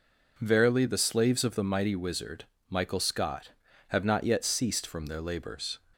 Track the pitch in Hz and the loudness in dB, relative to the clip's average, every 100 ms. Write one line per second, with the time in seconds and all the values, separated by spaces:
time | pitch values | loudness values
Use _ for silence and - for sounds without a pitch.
0 | _ _ _ _ 110 110 120 123 127 98 | _ _ _ _ 2 6 6 4 2 2
1 | - 113 117 123 123 - 98 98 101 95 | 0 2 2 2 0 0 0 0 0 -2
2 | 90 85 - - - _ _ 92 92 92 | -4 -6 -8 -12 -16 _ _ -2 -2 -2
3 | - - 85 71 - _ _ - _ 101 | -2 -2 -2 -4 -12 _ _ -20 _ 0
4 | 101 107 113 110 - - 117 - - 85 | 2 0 2 0 0 -2 -2 -2 -6 -10
5 | 73 78 82 85 - 55 - - _ | -8 -6 -4 -6 -8 -10 -10 -10 _